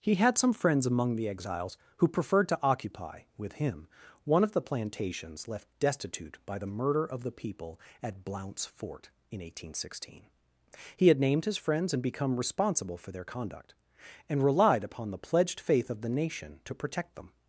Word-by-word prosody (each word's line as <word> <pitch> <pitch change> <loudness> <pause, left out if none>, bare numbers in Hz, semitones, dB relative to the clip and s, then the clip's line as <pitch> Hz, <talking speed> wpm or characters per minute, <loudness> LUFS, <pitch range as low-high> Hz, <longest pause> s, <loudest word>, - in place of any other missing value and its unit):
He 210 0 +3
had 235 +5 +6
some 250 0 +6
friends 155 - +3
among 120 -1 +2
the 110 -1 -2
Exiles 90 -2 -6 0.2
who 170 - +6
preferred 180 +3 +3
to 165 - +2
occupy, 130 -6 -1 0.2
with 105 -1 -8
him, 120 - -4 0.4
one 160 +6 +5
of 215 0 +1
the 180 - +2
plantations 105 - -6
left 105 -2 -8
destitute 140 - -2
by 100 - -7
the 100 - -7
murder 135 +10 0
of 130 -5 -8
the 125 0 -5
people 90 -8 -10 0.2
at 95 -3 -9
"Blount's 95 0 -6
Fort," - - -13 0.2
in - - -10
eighteen 80 -1 -12
sixteen. - - -8 0.7
He 185 - +9
had 155 -4 +7
named 140 +3 +3
his 210 -2 0
friends 160 +2 0
and 130 - +1
become 130 0 -1
responsible 125 - 0
for 90 +3 -14
their 90 -1 -10
conduct, 120 -3 -9 0.5
and 140 -2 +1
relied 195 +10 +6
upon 110 -4 -8
the 95 -1 -9
pledged 175 +2 +2
faith 125 0 +2
of 110 -3 -7
the 115 - -4
nation 125 - -3
to - - -8
protect - - -6
them. - - -16
125 Hz, 185 wpm, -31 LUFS, 100-160 Hz, 0.7 s, He